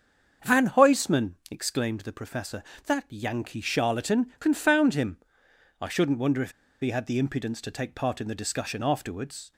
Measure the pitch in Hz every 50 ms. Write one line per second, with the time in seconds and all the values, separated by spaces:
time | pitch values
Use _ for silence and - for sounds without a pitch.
0 | _ _ _ _ _ _ _ _ - - 247 262 262 196 - 254 269 277 277 -
1 | - - 170 127 113 95 87 _ _ - - - - - _ 131 120 113 110 104
2 | - 110 - - - - - 127 101 - - 98 - - - - _ - 285 277
3 | - _ 117 101 110 110 117 120 110 - - 113 - - - 143 117 117 117 120
4 | - - 208 240 247 - _ _ - 311 294 - - 302 302 302 302 262 156 147
5 | 123 101 85 _ _ _ _ _ _ _ _ _ _ _ _ _ 98 98 - -
6 | 175 143 139 117 127 143 139 127 127 104 - _ _ _ _ _ 135 127 113 127
7 | 120 - 120 123 135 139 - 131 110 113 117 - - - - - 131 - _ -
8 | 139 127 117 - 110 104 113 - 104 - - 139 - - - 101 110 139 147 -
9 | - 107 85 92 127 143 - - - - _